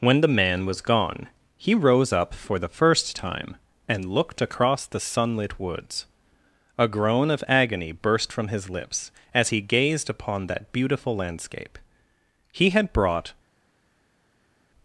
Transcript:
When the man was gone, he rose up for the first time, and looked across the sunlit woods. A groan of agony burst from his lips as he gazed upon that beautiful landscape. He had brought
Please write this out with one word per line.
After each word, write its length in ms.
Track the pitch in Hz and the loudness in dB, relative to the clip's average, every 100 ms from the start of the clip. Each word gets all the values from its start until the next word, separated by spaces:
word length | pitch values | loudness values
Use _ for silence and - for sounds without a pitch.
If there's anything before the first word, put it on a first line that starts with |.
When 200 | 120 139 | 6 6
the 180 | 160 117 | 4 4
man 260 | 92 90 | 2 0
was 160 | 95 92 | -2 -4
gone, 460 | - 113 85 - - _ _ _ | 2 2 2 -4 -16 _ _ _
he 160 | - | -2
rose 360 | 226 143 127 135 | 2 6 4 4
up 220 | 92 87 | 0 -2
for 260 | - - 95 | -6 -6 -4
the 120 | 87 | -4
first 440 | - 160 160 - | 2 4 4 -2
time, 440 | - 92 - - - _ _ - | -8 -6 -6 -10 -14 _ _ -4
and 240 | 107 92 | -4 0
looked 300 | 107 170 - | -2 -2 -4
across 460 | 117 - 123 139 - | -4 2 2 2 -4
the 140 | 104 | -8
sunlit 600 | - - 117 113 101 - | -4 0 0 -2 -6 -6
woods. 460 | 92 82 - - - _ _ _ _ _ _ - | -8 -8 -10 -14 -14 _ _ _ _ _ _ -2
A 100 | 117 | 0
groan 420 | 104 107 120 151 | 2 2 2 2
of 140 | 143 - | -2 2
agony 460 | 131 123 98 80 | 4 4 -2 -6
burst 400 | 80 107 110 - | -4 0 0 -2
from 160 | - 107 | -6 -4
his 220 | 104 95 | -6 -6
lips 420 | 90 - - - _ _ | -8 -8 -10 -10 _ _
as 160 | 120 117 | 0 0
he 100 | 110 | -2
gazed 480 | 101 120 139 156 - | 0 2 2 -2 -4
upon 380 | - - 101 92 | -6 -4 -4 -4
that 260 | 92 104 | -6 -4
beautiful 440 | 123 131 143 131 107 | -4 -2 -2 -2 -4
landscape. 600 | 90 82 - - - - - _ _ _ _ _ _ | -4 -8 -12 -14 -14 -18 -20 _ _ _ _ _ _
He 200 | - 185 | 2 4
had 240 | 202 208 | 4 0
brought 400 | - 95 85 - - _ _ _ _ _ _ _ _ _ _ _ _ _ _ | 0 2 0 -6 -18 _ _ _ _ _ _ _ _ _ _ _ _ _ _